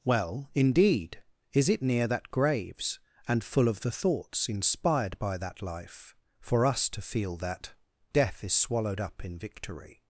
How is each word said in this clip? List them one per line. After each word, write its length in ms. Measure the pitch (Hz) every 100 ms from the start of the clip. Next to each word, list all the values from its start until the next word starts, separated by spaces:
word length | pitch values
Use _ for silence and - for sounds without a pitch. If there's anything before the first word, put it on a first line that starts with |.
Well, 460 | 131 117 85 110 143
indeed, 680 | 143 135 131 208 131 80 - _ _ _
is 160 | 139 139
it 140 | -
near 260 | 131 120 117
that 220 | 120 -
graves, 720 | 127 143 135 90 - - - _ _ -
and 160 | 120
full 240 | - 139 120
of 120 | 104
the 120 | 123
thoughts 560 | - 190 127 - - -
inspired 720 | 104 - - 175 147 101 -
by 180 | 101 95
that 240 | 92 -
life, 540 | 95 85 87 - - _ _ _
for 240 | - 120
us 240 | 131 123 -
to 120 | -
feel 340 | - 117 98 87
that 380 | 90 92 - - _ _ _
"Death 300 | 147 135 -
is 120 | 101
swallowed 460 | - - 117 107 98
up 240 | 98 -
in 140 | 95 87
victory." 640 | 107 - - 80 - - _